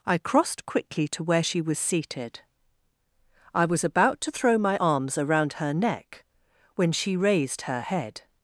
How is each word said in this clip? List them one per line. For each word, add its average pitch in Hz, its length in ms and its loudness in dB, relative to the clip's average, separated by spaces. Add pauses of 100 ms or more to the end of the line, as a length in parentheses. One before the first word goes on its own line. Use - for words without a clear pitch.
I 175 120 2
crossed - 480 0
quickly - 440 -2
to - 140 -8
where 165 200 2
she 170 180 -2
was 156 180 0
seated. - 600 -6 (1120)
I 170 120 4
was 170 180 0
about 180 380 2
to 302 100 -4
throw 233 260 2
my 202 220 0
arms 139 400 0
around 151 460 0
her 147 100 -2
neck, 165 520 -4 (500)
when 170 160 2
she 190 240 -2
raised 180 480 0
her 123 180 -4
head. 127 440 -6 (180)